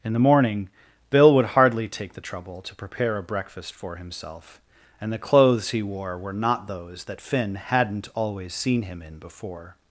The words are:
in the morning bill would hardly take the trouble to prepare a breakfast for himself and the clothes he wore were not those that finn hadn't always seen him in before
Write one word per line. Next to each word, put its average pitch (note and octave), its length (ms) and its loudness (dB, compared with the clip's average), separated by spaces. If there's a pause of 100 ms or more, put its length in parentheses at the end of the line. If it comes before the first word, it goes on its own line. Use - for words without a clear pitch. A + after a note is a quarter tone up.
in A2+ 100 -4
the A2+ 60 0
morning B2 500 4 (420)
bill C#3+ 240 8
would B2+ 100 4
hardly A2+ 420 4
take G2+ 260 -12
the - 80 -16
trouble F2+ 420 -12
to - 100 -16
prepare G#2+ 440 -4
a G2 60 -6
breakfast F#2+ 520 -8
for F2 220 -12
himself E2+ 600 -14 (400)
and G#2+ 140 -4
the A2 40 -6
clothes B2+ 520 6
he A2 140 -2
wore G2 340 -6
were F#2+ 160 -8
not A2+ 340 -2
those F2 360 -12
that - 180 -12
finn A2 340 -2
hadn't G#2 600 -2
always G2 400 -6
seen B2 280 -2
him F2+ 220 -12
in D#2 140 -16
before F2 560 -14 (160)